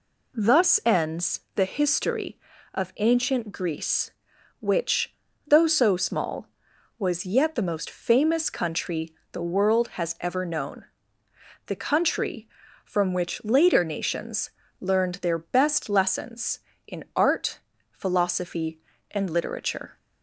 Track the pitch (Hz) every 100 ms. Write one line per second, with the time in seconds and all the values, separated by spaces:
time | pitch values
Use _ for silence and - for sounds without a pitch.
0 | _ _ _ 233 208 285 370 - 233 190
1 | 156 160 - - _ - 185 - 294 -
2 | 175 - - - _ - - - 185 -
3 | 220 240 - 262 220 - 180 151 - -
4 | - _ _ _ _ _ 202 196 - -
5 | - _ _ _ - 302 330 - 226 180
6 | - 156 - - - _ _ _ _ _
7 | 190 175 185 220 311 311 180 160 - -
8 | - 233 311 330 - - 175 165 - 165
9 | 165 _ _ 170 170 185 208 226 240 -
10 | 170 - 175 180 180 160 139 - - _
11 | _ _ _ _ - - - 196 - 311
12 | 349 - 151 220 - _ - - _ 208
13 | 190 180 175 - 208 254 349 226 170 151
14 | - - - - - _ _ _ 185 190
15 | 185 175 175 165 - 254 294 - - 202
16 | 190 - - - - - _ _ - 170
17 | - - 220 320 - - _ _ _ _
18 | 190 180 175 - 175 170 160 160 _ _
19 | _ 202 196 160 98 52 - - - -
20 | _ _